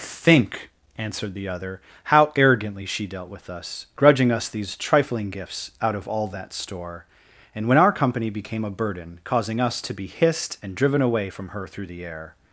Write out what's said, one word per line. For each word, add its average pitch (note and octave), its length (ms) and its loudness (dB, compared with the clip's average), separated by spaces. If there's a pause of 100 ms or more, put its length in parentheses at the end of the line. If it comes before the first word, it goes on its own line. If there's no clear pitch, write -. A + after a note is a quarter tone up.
"Think," - 680 4 (260)
answered G#2+ 380 -6
the G2 120 -6
other, F#2 320 -6 (260)
"how D3+ 300 6
arrogantly G#2+ 520 4
she - 180 -4
dealt F#2 240 -10
with G2 220 -14
us, - 340 -12 (100)
grudging C3 360 6
us A2+ 180 -2
these G#2 260 -6
trifling A#2 540 0
gifts F#2+ 400 -10 (100)
out A2 140 0
of G2+ 140 -6
all G#2+ 220 -2
that F#2+ 260 -12
store, F2 500 -10 (480)
and A2 140 -4
when B2+ 100 4
our F3+ 140 6
company A#2 400 -2
became G#2+ 340 -6
a G#2 60 -6
burden, F2+ 520 -6
causing A2+ 380 0
us A#2+ 200 -2
to - 120 -10
be G2 140 -8
hissed - 540 0
and G2 120 -10
driven C#3 280 2
away A2+ 260 2
from F#2+ 220 -10
her F#2+ 180 -8
through F#2+ 200 -10
the F2 180 -10
air! D#2+ 320 -12 (160)